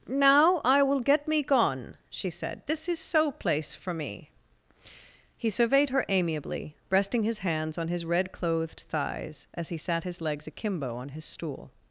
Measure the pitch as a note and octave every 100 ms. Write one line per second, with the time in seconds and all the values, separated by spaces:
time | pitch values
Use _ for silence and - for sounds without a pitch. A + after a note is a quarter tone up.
0 | - C#4 C#4 C#4+ D#4+ F#4 - C#4+ C#4 C#4
1 | A#3+ D4 D4+ D4+ C#4+ C4 E3+ C3 A#2 -
2 | _ - F#3 - D3+ - - D4+ - A#3+
3 | - D#4 D#4 - G3 D3+ D#3 - - E3
4 | C3+ G#2 D3+ _ _ _ _ _ - -
5 | - - _ _ A3+ - A#3 C#4 C#4+ B3+
6 | - F#3+ E3+ D#3 D3 D3 D3 - _ F#3+
7 | G3 A#3 G#3+ A3 F#3 D#3 D#3 D#3 E3 F3
8 | E3 E3+ F#3+ - E3+ E3 D#3+ - - D#3
9 | C#3 - - D#3 - - E3 D#3+ - E3
10 | F3+ F3 D#3+ D3+ D#3 - G#3+ F#3 C3+ A#2+
11 | C3+ C#3+ - - E3 C3+ C3 _ _